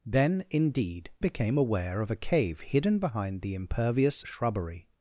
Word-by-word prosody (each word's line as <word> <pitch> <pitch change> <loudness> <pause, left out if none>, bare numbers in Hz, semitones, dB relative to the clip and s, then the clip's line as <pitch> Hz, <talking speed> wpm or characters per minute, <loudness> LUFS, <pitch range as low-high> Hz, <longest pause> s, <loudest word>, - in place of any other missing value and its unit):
Then, 140 - +3
indeed, 130 - 0
became 145 - 0
aware 105 -7 +1
of 110 - -3
a 110 - -1
cave 90 - 0
hidden 205 +10 +2
behind 105 - -3
the 100 -1 -4
impervious 120 - +1
shrubbery. 90 -7 -4
115 Hz, 145 wpm, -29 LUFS, 95-145 Hz, -, Then